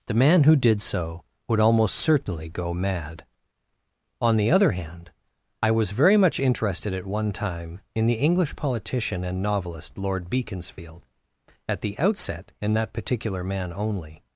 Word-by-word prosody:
The - - -3
man 145 +6 +6
who 155 +1 +8
did 115 -7 +3
so 85 -4 -1 0.2
would 115 -2 +1
almost 110 0 +4
certainly 90 - +2
go 85 +1 -4
mad. 85 -3 -4 1.0
On 115 -1 +3
the 105 0 +2
other 190 -1 +5
hand 85 -1 -9 0.5
I 110 - +3
was 110 -2 +1
very 155 - +5
much 185 -5 +4
interested 110 -7 0
at 95 0 -5
one 105 +2 -2
time 85 -3 -6
in 110 0 +1
the 120 -1 +1
English 170 +2 +2
politician 120 -7 -3
and 90 +1 -3
novelist 95 -6 -4
Lord 95 -2 -3
Beaconsfield; 90 -7 -6 0.6
at - - -2
the 100 -1 -4
outset, 195 +6 -1
in 105 +1 -1
that 110 0 -1
particular 110 -4 -3
man 95 -1 -4
only. 95 -6 -5
105 Hz, 160 wpm, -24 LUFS, 90-120 Hz, 1.0 s, who